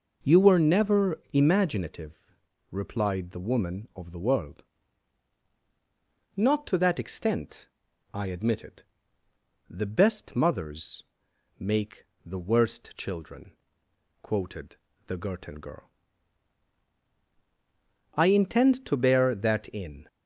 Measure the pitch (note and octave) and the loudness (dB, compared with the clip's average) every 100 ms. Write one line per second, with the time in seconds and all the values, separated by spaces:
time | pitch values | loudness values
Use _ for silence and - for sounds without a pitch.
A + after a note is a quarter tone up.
0 | _ _ - F3 G3 F3+ D#3 F#3 G#3 G#3 | _ _ 4 8 8 6 4 4 2 2
1 | G3 - _ C#3 C#3+ G3 F3+ G#2 E2+ - | 0 -4 _ 2 4 4 2 -2 -6 -8
2 | D#2 - _ _ _ _ _ G2 G2 A2+ | -12 -14 _ _ _ _ _ -8 -6 -2
3 | G#2 F#2+ F2 F2+ F#2+ B2+ F2 F#2 G#2+ - | -2 -2 -6 -8 -2 -2 -2 -6 -10 -12
4 | E2+ F2 G2+ C3 D2 C#2+ _ _ _ _ | -12 -6 0 0 -2 -16 _ _ _ _
5 | _ _ _ _ _ _ _ _ _ _ | _ _ _ _ _ _ _ _ _ _
6 | _ _ _ - A#3 D4 - F3 F3+ E3+ | _ _ _ 0 0 0 -2 0 0 0
7 | - - A3 B2+ D2 - - _ _ _ | -6 -4 -2 -2 -6 -16 -20 _ _ _
8 | _ G2+ G2 F2 A2+ G#2+ - - _ _ | _ -6 -4 -2 -2 -2 -6 -20 _ _
9 | _ _ _ _ _ _ _ F2+ G#2 A2 | _ _ _ _ _ _ _ -6 -4 4
10 | G#3+ - - A#2+ E3 A#2+ D#2 D#2+ - - | 2 2 -6 0 0 0 -8 -10 -10 -12
11 | _ _ _ _ _ _ G2 G#2+ G#2+ - | _ _ _ _ _ _ -2 -2 -2 -12
12 | _ _ F2 F#2 F2 A#2 A2+ - - - | _ _ -10 -8 0 2 2 -2 -16 -10
13 | - F2 D#2 C#2 - _ _ _ _ _ | -8 -8 -10 -18 -18 _ _ _ _ _
14 | _ _ - G#2+ F2+ D#2+ D2 - _ _ | _ _ -4 -4 -4 -10 -14 -20 _ _
15 | - F2+ G2 F2+ - D2+ D2 C#2+ _ _ | -8 -6 -6 -8 -10 -12 -12 -14 _ _
16 | _ _ _ _ _ _ _ _ _ _ | _ _ _ _ _ _ _ _ _ _
17 | _ _ _ _ _ _ _ _ _ _ | _ _ _ _ _ _ _ _ _ _
18 | _ - F3 G3+ F#3+ A#3 C4 C4 - C3 | _ 0 4 4 2 4 4 2 -2 0
19 | B2+ C3 C3 G#2 A2 G#2+ - G#2 E2+ C#2+ | 4 4 2 0 0 0 -4 -8 -8 -12
20 | D2+ _ | -20 _